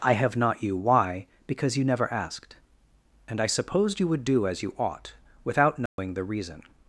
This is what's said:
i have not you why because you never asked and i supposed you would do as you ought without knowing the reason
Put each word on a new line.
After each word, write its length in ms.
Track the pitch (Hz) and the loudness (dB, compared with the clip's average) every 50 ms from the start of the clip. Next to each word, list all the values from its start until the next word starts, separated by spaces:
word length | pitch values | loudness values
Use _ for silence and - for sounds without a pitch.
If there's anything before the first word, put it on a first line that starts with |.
| - | 4
i 100 | 127 120 | 4 4
have 220 | 104 131 120 107 | 4 2 2 2
not 280 | 120 120 113 - - - | 2 2 2 0 0 -4
you 120 | 101 95 | -4 -4
why 520 | 92 95 117 127 123 98 92 90 92 104 _ _ _ _ | 0 2 4 4 6 4 2 -4 -8 -10 _ _ _ _
because 320 | - 135 - 151 135 120 | -8 -6 -2 -2 -2 0
you 80 | 139 131 | 0 2
never 260 | 135 127 120 120 - | 2 2 2 0 -2
asked 440 | 117 110 90 80 - - - _ - - _ _ _ _ _ _ _ _ _ _ _ _ _ | -2 -4 -4 -6 -10 -14 -16 _ -20 -20 _ _ _ _ _ _ _ _ _ _ _ _ _
and 140 | - 113 110 | -8 -2 -2
i 60 | 110 | 0
supposed 520 | 110 - - - - - 185 208 214 196 - | 0 0 -2 -2 0 0 0 2 0 0 0
you 80 | 190 | 0
would 160 | 165 165 143 120 | 0 0 0 0
do 240 | 127 135 123 101 | 2 2 2 2
as 140 | 92 90 - | 0 -2 -4
you 120 | - 98 - | -6 -8 -4
ought 360 | - 123 92 - - - - - - - - - - - | -2 -4 -4 -4 -6 -16 -18 -20 -20 -20 -20 -20 -8 -6
without 360 | 120 117 151 143 151 - - | -2 2 4 4 4 4 0
knowing 340 | 117 - _ - 95 92 90 | -6 -6 _ -6 -6 -4 -4
the 100 | 95 92 | -6 -6
reason 380 | 98 107 107 92 82 78 76 76 - - _ _ | -4 -4 -6 -6 -6 -10 -16 -20 -20 -20 _ _